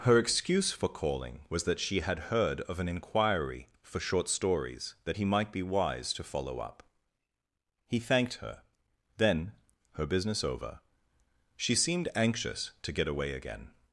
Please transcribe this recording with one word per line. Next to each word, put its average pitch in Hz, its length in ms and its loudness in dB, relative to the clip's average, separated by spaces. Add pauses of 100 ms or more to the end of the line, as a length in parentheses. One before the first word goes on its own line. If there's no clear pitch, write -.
Her 120 140 8
excuse 180 540 2
for - 180 -2
calling 64 580 -4
was 85 180 -2
that 87 140 2
she 95 200 0
had 82 340 -2
heard 92 280 2
of 90 180 -6
an 90 100 -2
inquiry 87 760 -2 (160)
for - 160 -8
short - 300 0
stories 69 680 -2 (100)
that 82 120 -2
he 104 100 0
might 104 260 2
be 95 100 -4
wise 90 520 0
to 92 100 -6
follow 65 360 -4
up. - 240 -10 (1000)
He 120 140 0
thanked 123 360 2
her. - 240 -10 (580)
Then, 95 340 4 (440)
her 76 100 0
business 95 400 0
over, 64 340 -6 (760)
she - 180 0
seemed 170 400 0
anxious 113 560 0 (120)
to - 100 -6
get 78 160 2
away 71 240 -2
again. 58 380 -10 (220)